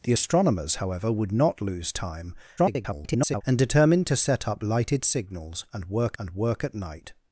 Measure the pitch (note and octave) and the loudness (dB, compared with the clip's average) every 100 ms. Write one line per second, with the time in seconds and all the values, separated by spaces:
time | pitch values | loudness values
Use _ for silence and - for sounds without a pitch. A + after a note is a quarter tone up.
0 | - A#2 - E3+ F#3+ F#2 D2+ - F#2+ F2+ | 2 2 4 4 4 2 0 -2 -2 -2
1 | A2 A2 G2+ A2 D#3 - G2+ F2+ E2+ - | -2 -2 0 2 2 2 -6 -2 -2 -2
2 | F2+ D#3+ F2 - - - F3+ A2 G2+ D2+ | -6 -8 -12 -14 -18 0 2 2 -6 -8
3 | D#2 A#2+ C3 G#2 - B2+ B2+ D3 D3+ F3 | -4 0 0 0 0 2 4 6 6 4
4 | F3+ C#3 - B2+ - G#2 G#2 A2+ A#2 C#3 | 2 2 2 0 -2 -4 -2 0 0 2
5 | - - F#2+ F#2 D#2+ E2+ - G#2+ F2 G#2+ | 2 0 -4 -10 -10 -12 -12 -12 -6 -2
6 | A#2 - G2 F#2 A2+ A2+ C#3+ G#2+ F2 D#2+ | -2 -4 -10 -4 -2 -2 -4 -6 -10 -12
7 | - - _ | -18 -20 _